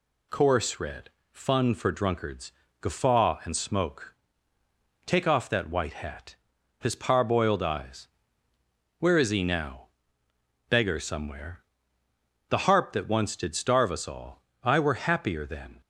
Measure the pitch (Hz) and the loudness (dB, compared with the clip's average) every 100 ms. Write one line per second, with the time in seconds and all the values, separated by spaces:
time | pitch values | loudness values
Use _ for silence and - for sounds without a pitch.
0 | _ _ _ - 143 123 - - 78 65 | _ _ _ 2 4 4 0 -6 -8 -10
1 | - _ _ - - 131 127 110 - 87 | -18 _ _ -8 0 2 2 2 -2 0
2 | 98 87 78 65 - _ _ _ 98 - | -2 -2 -8 -12 -18 _ _ _ -8 0
3 | 131 120 98 80 87 80 - 98 82 - | 2 4 4 0 -6 -8 -2 -2 -2 -6
4 | - _ _ _ _ _ _ _ _ _ | -20 _ _ _ _ _ _ _ _ _
5 | - 175 170 139 - 104 82 87 78 - | -2 0 2 0 0 -4 -2 -4 -4 -8
6 | 78 - - - _ _ _ _ 117 - | -12 -12 -20 -20 _ _ _ _ -6 -4
7 | - 127 117 117 110 101 85 76 67 - | 2 2 4 2 2 2 -2 -4 -8 -18
8 | - _ _ _ _ _ _ _ _ _ | -20 _ _ _ _ _ _ _ _ _
9 | 170 170 113 107 90 87 73 67 - _ | 2 4 4 2 2 0 -4 -12 -20 _
10 | _ _ _ _ _ _ _ 120 101 78 | _ _ _ _ _ _ _ 2 2 -2
11 | - 78 73 71 78 90 _ _ _ _ | -6 -8 -8 -10 -14 -16 _ _ _ _
12 | _ _ _ _ _ 117 - 190 - 107 | _ _ _ _ _ 0 4 4 4 -6
13 | 92 110 104 - 90 - - 127 110 78 | 0 0 0 -4 -6 -4 2 2 2 -2
14 | - 65 64 - _ _ 120 147 147 127 | -6 -10 -14 -18 _ _ 0 2 2 -2
15 | - 165 110 80 73 76 69 - | -2 -2 -2 -6 -8 -10 -12 -18